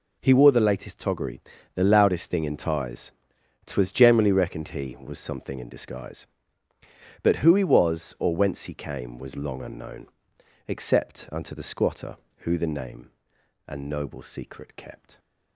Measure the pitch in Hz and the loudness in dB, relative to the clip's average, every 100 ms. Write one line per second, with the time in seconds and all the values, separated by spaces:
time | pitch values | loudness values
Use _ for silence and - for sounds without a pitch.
0 | _ _ 135 131 143 120 107 98 - - | _ _ 4 8 8 6 2 2 -4 -6
1 | - 90 69 58 - - _ - 98 104 | -4 -2 -4 -8 -18 -20 _ 0 4 6
2 | 101 90 - 85 78 73 - 76 64 60 | 6 2 -2 -2 -2 -4 -2 -2 -4 -8
3 | - _ _ _ _ _ - - 92 - | -12 _ _ _ _ _ -4 0 0 6
4 | 120 117 104 95 85 80 76 78 67 64 | 6 8 4 2 0 -4 -6 -6 -8 -10
5 | 64 73 - 69 - 67 62 - - 64 | -12 -10 -8 -8 -8 -10 -10 -10 -10 -10
6 | 57 - - _ _ _ _ _ _ _ | -10 -14 -18 _ _ _ _ _ _ _
7 | - - 104 90 151 196 180 123 85 82 | -20 0 2 4 4 4 6 4 4 0
8 | - - 87 85 98 - - 82 - 69 | -6 -2 -2 2 0 0 -8 -8 -8 -8
9 | 62 60 67 69 71 65 60 58 58 58 | -8 -10 -10 -6 -6 -6 -10 -10 -12 -12
10 | 55 _ _ _ _ _ - 98 - 120 | -16 _ _ _ _ _ -10 -4 2 2
11 | - - - 82 76 73 - - 95 - | 0 -14 -8 -8 -6 -8 -8 -2 -2 -2
12 | 55 - _ _ - 87 80 73 64 58 | -12 -14 _ _ -4 -2 0 -2 -6 -12
13 | 60 _ _ _ _ _ - 71 71 73 | -20 _ _ _ _ _ -12 -8 -4 -4
14 | 73 65 - - - - - - - - | -4 -8 -10 -10 -10 -14 -16 -18 -18 -20
15 | _ - _ _ _ | _ -20 _ _ _